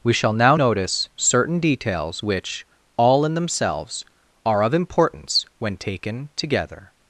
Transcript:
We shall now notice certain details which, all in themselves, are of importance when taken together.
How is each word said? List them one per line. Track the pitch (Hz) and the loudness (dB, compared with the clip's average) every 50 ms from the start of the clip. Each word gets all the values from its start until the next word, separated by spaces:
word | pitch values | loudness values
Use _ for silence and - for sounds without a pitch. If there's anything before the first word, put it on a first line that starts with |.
| _ | _
We | 120 117 | 2 2
shall | - - 117 110 | 2 0 0 2
now | 110 120 127 | 4 4 4
notice | 147 160 139 123 107 98 92 90 - - - - _ | 4 4 2 2 2 0 -2 -4 -4 -6 -6 -8 _
certain | - - - - 123 117 - 170 175 | -2 0 2 2 2 2 2 -2 0
details | 160 160 139 - - 113 92 82 76 82 - - | 0 0 0 0 -2 -4 -2 -2 -4 -6 -6 -6
which, | - 104 98 92 - - - - - _ _ _ _ _ _ | -4 -2 -2 -2 -4 -8 -12 -12 -14 _ _ _ _ _ _
all | - 120 123 131 139 151 | 2 4 4 6 4 2
in | 156 160 | 0 -2
themselves, | 165 175 165 - - - 92 78 73 78 - - - - _ _ _ _ _ _ _ _ | -2 -4 -4 -2 -2 -2 -2 -2 -4 -6 -10 -12 -14 -14 _ _ _ _ _ _ _ _
are | 113 107 101 | 0 2 2
of | 107 113 143 | 2 2 2
importance | 170 185 - - - 165 - - 80 78 - - - - - _ | 0 -2 0 2 2 2 2 0 -8 -10 -4 -4 -4 -4 -4 _
when | _ 117 104 98 | _ -6 -6 -6
taken | - - 107 98 90 - 107 107 123 143 151 _ | -6 -6 -8 -8 -6 -8 -8 -8 -8 -10 -10 _
together. | - - 151 135 101 82 - 82 85 98 - _ _ _ | -8 -4 -2 -2 -2 -2 -4 -10 -18 -20 -20 _ _ _